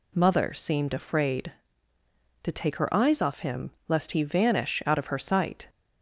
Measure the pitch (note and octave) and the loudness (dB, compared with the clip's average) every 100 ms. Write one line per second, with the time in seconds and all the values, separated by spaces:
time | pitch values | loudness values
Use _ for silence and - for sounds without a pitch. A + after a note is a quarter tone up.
0 | _ E3+ F3+ E3+ F2+ - - D3 C#3+ C#3 | _ 2 4 4 0 -4 -2 0 0 -4
1 | - D#3 C#3+ C3 - - _ _ _ _ | -2 0 2 -2 -6 -16 _ _ _ _
2 | _ _ _ _ - - D#3 - D#3 F#3+ | _ _ _ _ -6 -2 -4 -2 0 2
3 | C4 D4+ D3+ - C#3+ C3 C3+ _ - D#3+ | 2 2 0 -2 -6 -6 -8 _ -2 -2
4 | - D#3+ D3 F3 A3+ E3 - - - D3+ | 0 -2 0 2 4 2 -2 -4 0 -2
5 | - C3+ - F#3+ E3 - - _ _ _ | 0 -4 0 0 0 -8 -20 _ _ _